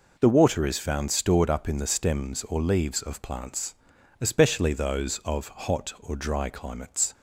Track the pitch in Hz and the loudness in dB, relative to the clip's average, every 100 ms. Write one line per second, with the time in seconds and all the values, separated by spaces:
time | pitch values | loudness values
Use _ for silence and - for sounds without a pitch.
0 | _ _ 123 135 156 - 73 - - 73 | _ _ 6 8 6 4 -2 -2 -2 -2
1 | 71 - - 87 85 76 - 71 71 - | -2 -2 2 4 4 0 -2 -4 -4 -2
2 | 90 73 67 65 - 80 82 95 76 - | 0 -2 -4 -8 -6 -2 0 0 0 -4
3 | - 73 - 64 64 - - _ _ _ | -8 -10 -10 -10 -8 -10 -10 _ _ _
4 | _ _ 113 - 156 - 85 69 69 67 | _ _ -2 4 4 4 0 2 -2 -2
5 | 69 - - 73 - - - 80 - - | -4 -6 -4 -4 -6 -10 -4 -2 -4 -14
6 | - 71 76 73 67 - 65 62 64 - | -10 -6 -4 -2 -4 -8 -12 -10 -10 -4
7 | - - | -4 -4